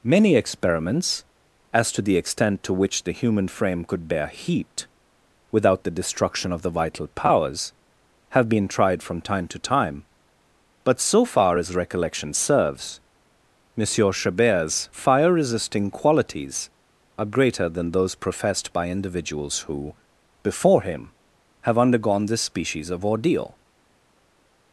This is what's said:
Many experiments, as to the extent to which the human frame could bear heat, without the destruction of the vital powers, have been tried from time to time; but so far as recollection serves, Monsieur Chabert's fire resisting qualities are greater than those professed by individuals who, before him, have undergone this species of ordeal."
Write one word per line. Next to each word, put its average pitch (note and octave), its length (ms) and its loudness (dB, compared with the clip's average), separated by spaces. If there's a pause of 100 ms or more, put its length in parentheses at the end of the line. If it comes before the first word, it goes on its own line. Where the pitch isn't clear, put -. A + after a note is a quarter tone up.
Many F3+ 320 6
experiments, F#2 880 0 (460)
as A#2 200 2
to - 100 -2
the G2 160 2
extent G2+ 460 0
to G2 100 -4
which F#2+ 300 0
the F2+ 80 -4
human G#2 360 0
frame F2+ 380 -4
could E2+ 220 -6
bear D#2 200 -2
heat, - 600 -6 (640)
without G#2 320 4
the F2+ 80 -4
destruction F2+ 600 -4
of E2+ 120 -6
the F2+ 80 -4
vital E2 340 -4
powers, D#2 680 -2 (560)
have A#2+ 200 2
been G#2+ 180 2
tried F#2 360 0
from E2+ 180 -8
time F#2+ 280 -4
to E2+ 100 -12
time; F2 460 -2 (760)
but B2 160 2
so A3 240 2
far F#2 360 2
as F2 180 -4
recollection E2+ 580 -4
serves, E2 680 -2 (760)
Monsieur G#2 380 2
Chabert's F#2 800 0
fire D3 400 4
resisting A2+ 580 -2
qualities F#2+ 760 -2 (480)
are G#2+ 180 -4
greater A#2+ 320 2
than E2+ 240 -4
those F#2 240 0
professed - 560 -4
by F2 160 -2
individuals F2 800 -6
who, D2 280 -8 (480)
before D#3+ 380 4
him, D2+ 300 -8 (520)
have A#2 140 2
undergone A2 500 4
this A2+ 140 0
species D#2+ 480 -6
of F2+ 140 -6
ordeal." A2 540 0 (1160)